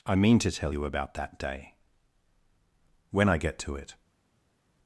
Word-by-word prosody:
I 95 - +1
mean 110 +4 +7
to - - +1
tell 70 - -4
you 75 +1 -4
about 75 - -5
that - - -9
day 65 0 -8 1.4
when 100 +1 +4
I 85 -4 +4
get - - -4
to 70 - -7
it. 70 0 -13
75 Hz, 160 wpm, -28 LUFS, 70-100 Hz, 1.4 s, mean